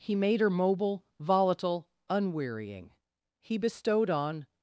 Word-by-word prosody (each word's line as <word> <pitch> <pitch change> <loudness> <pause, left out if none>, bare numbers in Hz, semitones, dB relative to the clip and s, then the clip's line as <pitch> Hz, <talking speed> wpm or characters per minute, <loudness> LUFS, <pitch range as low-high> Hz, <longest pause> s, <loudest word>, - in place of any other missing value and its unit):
He 210 - -1
made 205 +3 +3
her 215 - +6
mobile, 195 +1 +1
volatile, 180 0 +2 0.2
unwearying. 125 - -4 0.5
He 225 - -4
bestowed 220 0 +1
on 150 -2 -2
185 Hz, 115 wpm, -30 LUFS, 155-205 Hz, 0.5 s, her